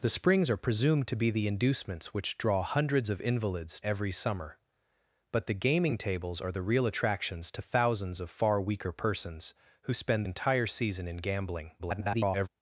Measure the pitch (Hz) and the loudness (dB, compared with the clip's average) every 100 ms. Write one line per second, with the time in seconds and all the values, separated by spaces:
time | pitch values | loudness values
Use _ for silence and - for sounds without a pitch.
0 | 117 - 180 190 151 104 - 107 139 151 | 0 2 4 4 4 2 2 2 4 2
1 | 131 117 117 110 104 101 127 135 - 85 | 0 0 2 2 0 2 2 2 -4 -6
2 | - 104 - - 113 98 90 147 147 139 | -4 -4 -6 -2 2 2 2 0 2 2
3 | 107 95 120 123 107 90 80 - 104 98 | 0 -2 0 0 0 -2 -6 -4 -2 -2
4 | 101 92 120 98 78 - _ _ _ _ | 0 0 0 -2 -6 -14 _ _ _ _
5 | _ _ _ 117 - 101 127 165 170 120 | _ _ _ -2 0 0 2 2 2 0
6 | 104 90 87 87 92 92 92 127 120 - | -2 -2 -2 -4 -4 -2 2 2 2 2
7 | 113 101 - 85 85 - - 123 120 110 | 0 0 -4 -6 -6 -8 -2 2 2 2
8 | 95 90 87 - 107 104 95 104 92 - | -2 -4 -6 0 2 4 2 -2 -4 -2
9 | 110 98 90 82 - - _ _ - 120 | 0 0 -4 -6 -8 -8 _ _ -4 -2
10 | - 110 101 92 135 131 113 - 110 92 | 0 0 0 0 0 2 0 0 -2 -2
11 | 87 85 98 98 95 85 80 _ 87 90 | -4 -4 -2 -2 -2 -6 -8 _ -4 -2
12 | 101 113 101 95 98 _ | 0 2 2 2 -2 _